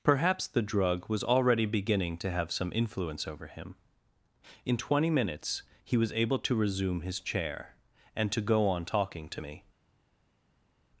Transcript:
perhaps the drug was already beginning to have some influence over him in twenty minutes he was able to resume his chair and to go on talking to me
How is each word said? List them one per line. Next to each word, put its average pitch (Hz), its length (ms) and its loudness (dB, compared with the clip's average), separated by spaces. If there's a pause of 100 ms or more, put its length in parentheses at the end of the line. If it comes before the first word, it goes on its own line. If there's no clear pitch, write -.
perhaps 160 440 2
the - 160 0
drug 92 460 2
was 107 140 0
already 120 440 4
beginning 98 500 0
to 95 140 -2
have 87 200 -2
some 90 220 -4
influence 92 540 -2
over 78 180 -10
him 85 300 -12 (920)
in 123 100 0
twenty 147 360 2
minutes 104 500 -2 (220)
he 123 140 0
was 113 160 2
able 117 260 0
to - 160 0
resume 95 460 0
his 90 180 -6
chair - 560 -6 (400)
and 107 160 0
to - 80 0
go 107 260 4
on 90 200 2
talking 90 420 -2
to - 140 -10
me 76 260 -10 (1400)